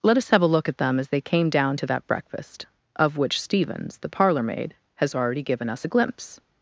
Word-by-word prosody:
Let 225 +3 +6
us 260 - -1
have 215 -3 +7
a 170 - +6
look 160 -1 +2
at - - -4
them 130 0 +1
as 135 - -5
they 140 -1 0
came 170 +2 +1
down 140 -2 +2
to - - -4
that 65 - -3
breakfast, - - -6 0.3
of 150 -1 +2
which 135 -3 +1
Stevens, 190 -5 -3
the - - -8
parlour 185 -9 +3
maid, 135 +7 -5 0.2
has 145 -2 -1
already 125 +2 -1
given 125 -3 -3
us 115 +6 -7
a 160 - -4
glimpse. 240 +5 -1
145 Hz, 235 wpm, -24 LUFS, 130-170 Hz, 0.3 s, have